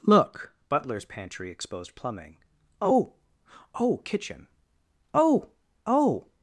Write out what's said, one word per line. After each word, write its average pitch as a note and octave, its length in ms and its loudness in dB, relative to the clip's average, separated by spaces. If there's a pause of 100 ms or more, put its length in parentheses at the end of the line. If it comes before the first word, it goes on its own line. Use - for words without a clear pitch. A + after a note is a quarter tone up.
"Look, - 500 4 (140)
butler's B2+ 380 -4
pantry, F#2 460 -12
exposed F2+ 440 -12
plumbing." F2 420 -10 (440)
"Oh! G#3+ 320 2 (640)
Oh!" A#3 300 0
"Kitchen." - 420 -8 (640)
"Oh! D4+ 360 2 (360)
Oh!" A#3+ 440 0 (140)